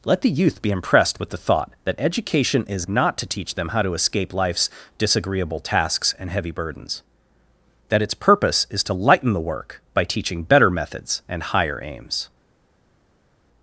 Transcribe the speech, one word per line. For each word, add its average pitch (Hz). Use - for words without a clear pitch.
Let 147
the 226
youth 156
be 104
impressed 95
with -
the -
thought 80
that 90
education 143
is 95
not 127
to -
teach -
them 85
how 110
to 92
escape 90
life's 92
disagreeable 92
tasks -
and 90
heavy 87
burdens; 80
that 110
its -
purpose -
is 101
to 98
lighten 120
the 90
work 80
by 92
teaching 90
better 113
methods -
and 87
higher 78
aims. 65